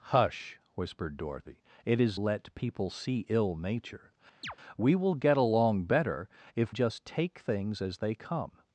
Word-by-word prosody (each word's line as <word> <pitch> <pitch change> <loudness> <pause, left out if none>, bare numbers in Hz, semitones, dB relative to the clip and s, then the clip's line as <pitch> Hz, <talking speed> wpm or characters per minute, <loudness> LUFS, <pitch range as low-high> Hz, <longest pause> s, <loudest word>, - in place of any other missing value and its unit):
"Hush!" - - +2 0.2
whispered 85 -4 -6
Dorothy, - - -10 0.2
"It 115 +1 +3
is 110 -5 +3
let 105 +1 -2
people 110 -7 -4
see 125 +3 -3
ill 105 -6 +2
nature. 100 +8 -6 0.6
We 130 - +5
will 190 0 +2
get 145 +1 +5
along 115 -6 +5
better - - +1 0.3
if 115 -2 0
just 120 -2 -1
take 170 +3 -3
things 100 0 -3
as 95 -1 -4
they 110 +1 -1
come." - - -5
110 Hz, 150 wpm, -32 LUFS, 100-125 Hz, 0.6 s, We